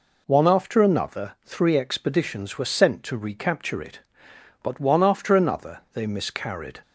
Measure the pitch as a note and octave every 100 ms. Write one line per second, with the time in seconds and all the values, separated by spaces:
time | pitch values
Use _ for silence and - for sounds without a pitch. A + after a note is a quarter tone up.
0 | _ _ - C#3 E3 F#3 - A3+ G#3 D3
1 | D2 - G2+ - _ - E3+ D3 B2+ -
2 | C#3+ D#3 - G#2 G2 - B2+ - E3+ G#2+
3 | - A#2+ G#2 G2+ F3+ D#3+ - F#2+ D2+ -
4 | _ _ - - - _ - B2+ C3+ D#3+
5 | F#3+ G3 - G3 E3 F2 E2 E2+ _ -
6 | A2 G#2 - - A#2+ F2+ C#2+ - _